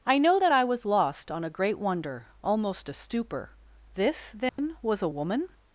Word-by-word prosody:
I 260 +2 +6
know 340 +7 +6
that 365 -5 +5
I 265 -2 +7
was 245 -2 -1
lost 205 -9 +1
on 165 - -5
a 165 - -4
great 190 +6 -1
wonder, 160 - -3 0.2
almost 200 -3 -1
a 140 - -7
stupor, 235 - -5 0.4
this, 215 +11 0
then, 275 +8 -3
was 215 -2 0
a 175 - +1
woman? 180 - -2
210 Hz, 190 wpm, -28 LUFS, 180-260 Hz, 0.4 s, I